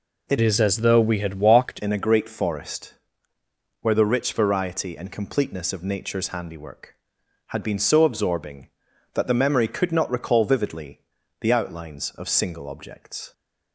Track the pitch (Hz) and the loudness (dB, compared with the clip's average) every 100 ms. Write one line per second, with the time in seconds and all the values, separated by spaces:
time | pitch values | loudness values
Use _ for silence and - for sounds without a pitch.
0 | _ _ _ 131 113 107 107 110 117 117 | _ _ _ 2 2 4 2 4 4 6
1 | 110 107 101 95 104 117 - - 104 104 | 4 2 -2 2 6 6 4 -6 -2 -2
2 | 107 110 - - 92 76 76 - - _ | 2 2 0 -2 -2 -2 -8 -12 -14 _
3 | _ _ _ _ _ _ _ _ 117 107 | _ _ _ _ _ _ _ _ 0 4
4 | 107 123 - - 101 98 92 - 92 80 | 4 2 -2 0 2 2 -2 -6 -8 -8
5 | 92 - 98 - 139 95 85 90 92 98 | -10 -8 -2 -2 -2 -4 -6 -6 -4 -4
6 | - 98 - 90 85 80 73 - - _ | -4 -6 -6 -6 -8 -10 -14 -16 -20 _
7 | _ _ _ _ _ 113 107 101 - 156 | _ _ _ _ _ -6 -4 -2 2 4
8 | 160 104 98 85 78 69 67 _ _ _ | 4 2 -2 -2 -4 -14 -18 _ _ _
9 | _ - - 120 139 139 113 - - 165 | _ -4 0 2 2 2 0 0 0 0
10 | - 123 - 117 107 131 104 80 71 - | 0 -4 2 2 4 2 0 -6 -12 -16
11 | _ _ _ _ 110 120 104 85 82 73 | _ _ _ _ 0 0 0 -8 -10 -10
12 | - - 92 - 95 82 71 73 - 52 | -12 -10 -4 -2 -2 -6 -10 -12 -14 -18
13 | - - - _ _ _ _ | -16 -16 -16 _ _ _ _